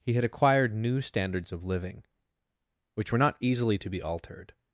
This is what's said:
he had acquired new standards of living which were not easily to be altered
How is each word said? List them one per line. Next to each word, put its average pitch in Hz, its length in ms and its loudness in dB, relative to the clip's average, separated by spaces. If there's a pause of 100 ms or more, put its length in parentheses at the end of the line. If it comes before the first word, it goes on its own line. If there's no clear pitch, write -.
he 120 120 -2
had 120 100 2
acquired 135 500 4
new 120 280 0
standards 95 500 -2
of 87 120 -8
living 92 400 -4 (920)
which 107 180 -4
were 117 60 2
not 139 220 2
easily 120 380 2
to - 120 -6
be 90 120 -4
altered 85 520 -8 (200)